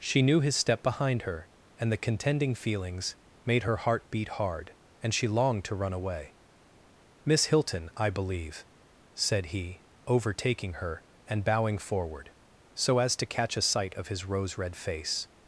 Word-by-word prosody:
She 135 - +5
knew 145 +5 +7
his 145 -3 +3
step 120 -1 +4
behind 130 -1 +1
her, 80 -5 -7 0.3
and 115 -1 0
the 110 - +2
contending 135 +4 +1
feelings 95 -5 -3 0.3
made 120 +1 +3
her 115 - +2
heart 115 0 0
beat 110 -1 -3
hard, - - -4 0.3
and 115 - 0
she 125 - +3
longed 115 -3 +2
to 110 - -4
run 95 -1 -2
away. 90 0 -6 0.9
"Miss 155 0 +6
Hilton, 95 - +2
I 110 -2 +2
believe," 95 -5 -5 0.5
said 100 -5 +2
he, 90 -2 -7 0.2
overtaking 115 -4 +1
her, 85 -2 -7 0.2
and 105 -1 -2
bowing 110 0 +2
forward, 90 -6 -5 0.4
so 130 -2 +4
as 125 -1 +3
to - - 0
catch 115 -2 -1
a - - 0
sight 95 -1 +3
of 95 - -8
his 100 -4 -5
rose 95 -2 -3
red 90 -2 -5
face. 80 - -2
110 Hz, 165 wpm, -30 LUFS, 95-120 Hz, 0.9 s, knew